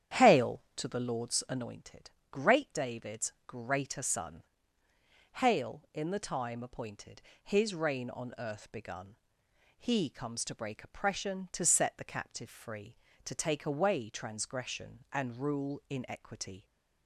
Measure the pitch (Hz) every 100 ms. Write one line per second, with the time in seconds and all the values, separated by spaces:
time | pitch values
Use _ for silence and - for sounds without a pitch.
0 | _ - 254 147 113 113 _ - 135 123
1 | 123 117 117 - - 131 117 107 - -
2 | - _ _ 139 151 269 - - 127 117
3 | 113 110 - _ - 123 117 139 139 -
4 | 131 117 80 82 - _ _ _ _ _
5 | _ - _ - 254 185 117 147 _ -
6 | 156 202 - 147 120 120 123 - 113 101
7 | - 104 - - - 202 220 175 160 135
8 | 123 - 123 - 117 104 - 113 104 90
9 | 98 113 _ _ _ _ _ _ - 233
10 | 143 - 120 117 - - 107 110 - -
11 | 202 180 202 190 185 - 170 - 143 -
12 | - 135 - - 117 - - 107 107 -
13 | _ _ - 135 170 151 160 143 196 170
14 | 110 - 120 107 - 127 120 - 104 113
15 | - 139 127 117 143 143 139 143 _ 139
16 | 117 110 - 113 - 92 _ _ _ _